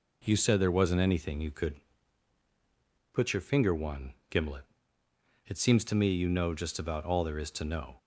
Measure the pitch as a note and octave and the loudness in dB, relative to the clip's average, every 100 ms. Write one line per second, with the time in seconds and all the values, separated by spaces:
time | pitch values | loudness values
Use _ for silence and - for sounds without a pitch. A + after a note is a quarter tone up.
0 | _ _ - G#2 - G2+ F#2 F2+ F2+ F2+ | _ _ 0 2 4 4 4 2 2 4
1 | F#2 F2 - D2 D#2 - D#2+ D2 _ _ | 2 0 -2 -6 -6 -4 -6 -6 _ _
2 | _ _ _ _ _ _ _ _ _ _ | _ _ _ _ _ _ _ _ _ _
3 | _ - B2 G2+ - C#3+ G#2 D#2+ D2+ C#2+ | _ -4 -2 -4 0 2 2 0 -4 -6
4 | C2 - _ F2+ D2+ C2+ - _ _ _ | -10 -14 _ -2 -2 -8 -16 _ _ _
5 | _ _ _ _ - G2+ - A#2 - G#2+ | _ _ _ _ -14 -2 4 4 4 2
6 | G2+ F2+ F2 F2+ E2+ D#2+ E2 - E2 D#2 | 2 2 0 0 0 -2 -6 -6 -6 -6
7 | E2 F2+ D#2+ D2+ D2+ - D#2 D#2+ C2 C2 | -2 -2 -2 -4 -8 -6 -6 -6 -8 -16